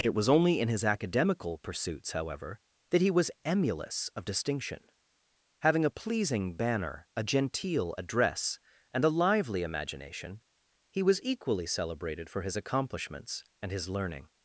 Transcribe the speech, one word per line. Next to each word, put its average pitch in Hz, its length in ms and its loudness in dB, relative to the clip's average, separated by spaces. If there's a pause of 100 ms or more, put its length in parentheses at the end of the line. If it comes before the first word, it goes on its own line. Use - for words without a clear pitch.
It 117 120 2
was 104 120 4
only 170 320 6
in 117 80 2
his 113 160 0
academical 107 760 0
pursuits, - 540 -6
however, 80 460 -6 (300)
that 170 120 6
he 190 100 4
was 175 180 4 (160)
emulous 147 720 0
of 90 100 -10
distinction. - 640 -4 (720)
Having 156 260 4
a 147 60 4
pleasing 131 640 -2
banner, 104 520 -2 (100)
a 113 60 -2
genteel 131 720 0
address, 92 640 0 (340)
and 131 100 0
a 160 60 6
lively 160 540 2
imagination, 76 800 -8 (480)
he 190 100 -2
was 190 220 4
equally 127 420 -2
celebrated 82 640 -4
for 95 140 -4
his 92 160 -4
accomplishments - 840 -6 (200)
and 95 100 -6
his 90 160 -4
learning. 90 400 -4 (160)